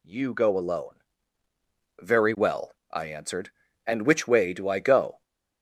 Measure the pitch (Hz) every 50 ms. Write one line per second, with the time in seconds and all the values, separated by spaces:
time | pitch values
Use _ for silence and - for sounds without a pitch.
0 | _ 76 92 123 139 131 110 107 113 107 98 92 87 87 87 80 67 - _ _
1 | _ _ _ _ _ _ _ _ _ _ _ _ _ _ _ _ _ _ _ -
2 | 87 90 117 117 107 107 113 101 104 87 73 - - - _ _ _ _ - 82
3 | 82 78 78 76 - - - 90 101 - _ _ _ _ _ _ _ 113 113 113
4 | 107 135 160 156 - - 120 113 95 87 92 92 95 95 98 98 - 135 135 113
5 | 78 - - _ _ _ _ _ _ _ _ _